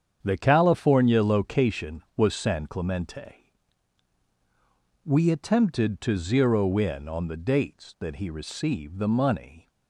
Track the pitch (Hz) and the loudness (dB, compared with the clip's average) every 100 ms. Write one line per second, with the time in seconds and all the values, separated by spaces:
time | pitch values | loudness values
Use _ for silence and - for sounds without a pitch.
0 | _ _ 98 95 131 151 175 156 151 135 | _ _ -6 0 4 4 4 2 4 4
1 | 123 117 104 104 95 - 123 - 78 80 | 4 4 4 0 0 0 0 -2 -10 -12
2 | _ - 107 - 110 82 78 95 90 92 | _ 0 0 0 -4 -4 -4 -6 -4 -4
3 | 82 - - - _ _ _ _ _ _ | -6 -12 -18 -20 _ _ _ _ _ _
4 | _ _ _ _ _ _ _ _ _ _ | _ _ _ _ _ _ _ _ _ _
5 | - 143 165 165 - 233 208 - 107 98 | 0 2 2 0 0 2 2 2 -2 -2
6 | - 101 85 127 123 110 95 101 98 69 | -2 -2 0 2 4 4 2 2 0 -4
7 | 76 80 87 80 87 139 95 _ - _ | -8 -6 -6 -6 -2 -2 -2 _ -20 _
8 | 85 73 92 78 73 - 156 101 73 92 | -10 -8 -10 -8 -12 -8 -6 -6 -8 -6
9 | 104 117 135 87 62 78 _ _ | -2 0 0 -2 -8 -20 _ _